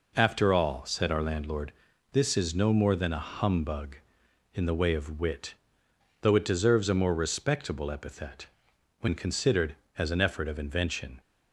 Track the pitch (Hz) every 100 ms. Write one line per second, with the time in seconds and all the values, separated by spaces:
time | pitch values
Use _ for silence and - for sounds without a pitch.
0 | _ - 113 - 101 90 78 67 - -
1 | 85 78 78 78 73 76 76 _ _ _
2 | _ 135 139 - 85 82 107 110 101 92
3 | 87 80 - - 104 90 78 76 71 -
4 | _ _ _ _ _ - 85 82 87 80
5 | 76 76 85 73 - - _ _ _ _
6 | _ _ 107 104 - 90 113 117 101 95
7 | 92 82 80 - - 147 - 73 73 73
8 | 73 - 71 - - _ _ _ _ _
9 | 92 82 95 - 139 98 78 - _ -
10 | 80 85 95 - 78 76 73 85 87 -
11 | 65 64 _ _ _